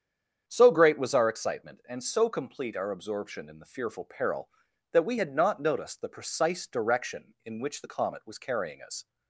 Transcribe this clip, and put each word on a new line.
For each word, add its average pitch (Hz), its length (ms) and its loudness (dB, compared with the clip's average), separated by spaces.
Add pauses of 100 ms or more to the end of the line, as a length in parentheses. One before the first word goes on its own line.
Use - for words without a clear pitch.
(480)
So 240 220 8
great 156 260 6
was 131 160 -2
our 117 160 4
excitement 76 600 -6
and 123 140 -10
so 226 260 2
complete 127 480 -6
our 98 140 -4
absorption 98 580 -8
in 78 100 -18
the 78 60 -20
fearful 110 400 -8
peril 85 440 -4 (440)
that 165 120 6
we 233 140 -2
had 165 160 -2
not 170 260 2
noticed 143 420 -2
the 107 80 -8
precise 165 600 -4
direction - 680 -2 (100)
in 113 160 -10
which 143 200 -6
the - 60 -14
comet - 400 -4
was 110 140 -14
carrying 87 440 -4
us. - 220 -14 (240)